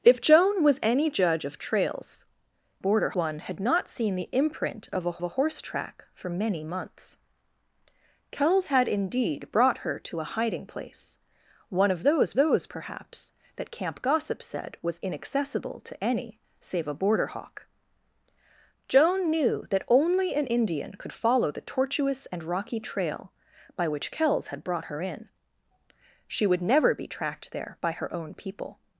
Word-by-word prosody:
If 485 +2 +9
Joan 355 +4 +7
was 285 -3 +5
any 265 +8 +3
judge 165 - +2
of 140 - -7
trails, - - -1 0.5
border 205 +3 +2
one 160 -4 -1
had - - -8
not 235 +6 +2
seen 215 -5 0
the 180 - -5
imprint 275 -5 -1
of 185 - -3
a 175 -1 -3
a 175 -1 -5
horse 305 +4 +1
track - - -6
for 180 - -8
many 180 -3 -2
months. 180 +4 -7 1.1
Kells 360 +6 +3
had 260 -3 +4
indeed 200 - -1
brought 250 +3 +5
her - - -3
to 165 - -6
a 155 - -6
hiding 225 0 -2
place, - - -4 0.5
one 195 0 +3
of 180 -3 -2
those 295 0 +4
those, 285 +4 +4
perhaps, - - -5 0.2
that - - -7
camp 465 - -6
gossip 305 +4 0
said - - -5
was 170 0 -3
inaccessible 275 +9 -3
to - - -9
any - - -2 0.2
save 170 -5 -3
a 145 - -2
border 200 +7 +2
hawk. - - -12 1.2
Joan 340 +6 +5
knew 315 -5 +1
that 195 -2 0
only 350 +9 +4
an 295 0 0
Indian 220 - 0
could - - -11
follow 235 -6 +2
the - - -8
tortuous 275 0 0
and 170 -3 -8
rocky 195 +7 -3
trail 220 - -4 0.5
by 175 -3 0
which 150 -1 -2
Kells 310 -2 +1
had - - -9
brought 175 -2 -3
her 150 +2 -6
in. 190 - -6 1.0
She 210 - +1
would 180 -2 +2
never 260 +12 +5
be - - -8
tracked - - -6
there - - -7
by 170 -2 +1
her - - -6
own 165 -3 -6
people. 195 0 -10
220 Hz, 160 wpm, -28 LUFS, 175-280 Hz, 1.2 s, If